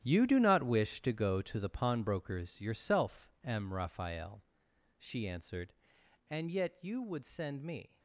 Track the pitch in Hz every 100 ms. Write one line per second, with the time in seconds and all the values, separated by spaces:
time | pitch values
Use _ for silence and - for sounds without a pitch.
0 | 120 185 247 269 220 185 123 113 107 -
1 | - 110 101 95 - 107 98 - 123 120
2 | 107 98 - 90 87 - 101 113 - 202
3 | 113 - - _ - 110 98 95 87 -
4 | 87 85 82 104 _ _ _ _ _ _
5 | - 127 101 87 - 90 90 _ _ _
6 | _ _ _ 151 165 185 175 _ 180 240
7 | 233 160 - - 151 139 156 139 - _